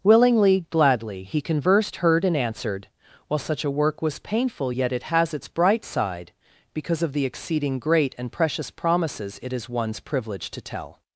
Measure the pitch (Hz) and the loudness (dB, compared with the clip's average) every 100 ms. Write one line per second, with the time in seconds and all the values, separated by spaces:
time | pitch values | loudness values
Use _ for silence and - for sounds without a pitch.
0 | 196 226 247 233 202 190 165 165 143 123 | 6 6 6 4 4 2 0 2 4 4
1 | 110 98 95 156 - 151 151 202 208 - | -2 -8 -4 -4 0 0 4 2 2 -2
2 | 170 165 185 160 120 110 113 98 104 _ | 2 2 2 0 -2 -4 -6 -6 -10 _
3 | _ - _ 151 - 151 147 139 151 - | _ -20 _ -4 -2 -4 -2 0 0 0
4 | 156 - - 220 254 - 131 123 127 123 | -4 -4 -4 -2 -2 -2 -4 0 -2 -2
5 | - 165 165 147 - - 180 220 - - | 0 0 0 -4 -6 0 2 2 -2 -4
6 | 101 87 90 _ _ _ _ 156 - 160 | -2 -4 -12 _ _ _ _ -8 -4 -2
7 | 160 139 135 - - 156 139 131 156 165 | 0 0 -4 -6 -4 -2 0 -2 2 2
8 | 139 - 123 - 160 - - - 170 175 | 2 -2 -8 0 0 0 -8 -4 0 2
9 | 175 - 101 - 123 127 117 120 113 107 | 0 -4 -8 -8 -6 -6 -4 -2 -2 -4
10 | - 139 110 98 - - - 95 76 - | -4 -4 -2 -8 -8 -12 -10 -10 -10 -16
11 | _ | _